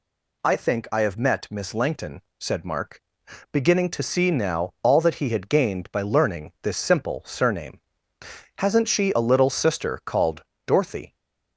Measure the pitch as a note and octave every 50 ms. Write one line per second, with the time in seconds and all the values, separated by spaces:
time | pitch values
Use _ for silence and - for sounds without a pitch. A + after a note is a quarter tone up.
0 | _ _ _ _ _ _ _ _ - D3+ F3+ F#3 - E3 B2 A2+ A2 - - A2
1 | A2 G#2 F#2 G#2+ B2 C3 A2 - - - G#2+ G#2 G2 - - A2 B2 D3+ D#3+ -
2 | - D#2 C#2 F#2 _ _ _ _ - - G#2+ F2 F2 F2 D#2 C#2+ - _ - -
3 | _ _ _ _ _ - - - - _ - D3 B2 E3+ F3 F#3 F3+ F3 - -
4 | C3 - - F3 F3+ F3+ E3+ B2+ G#2 F#2 E2+ E2 F2 F#2+ _ _ - A#2+ C#3 D#3+
5 | D#3 E3+ - - D3 B2 A2+ G#2 F#2 _ - D3+ C3+ G#2+ F#2+ F#2 F2 - - G#2
6 | G2+ G#2 A2 D3 D#3 A2+ F2 D#2 D2+ E2+ _ _ - G#2+ F#2 - - - F3+ D3+
7 | - F2 C#2+ C2 _ - - - C3 A#2+ G#2 F2 D2+ C2+ - _ _ _ _ _
8 | _ _ _ _ - - - - - _ _ - D4 - - A3+ A3+ - - -
9 | G3+ G3 - A#2+ A#2 A#2 B2+ B2+ C3 C3+ - - - D#3+ - - - D#2 B1+ -
10 | _ - - G#2 F2 E2 E2 - _ _ _ _ _ - C3+ F#3 F#3+ - - D#2
11 | - - _ _ _ _ _ _ _ _ _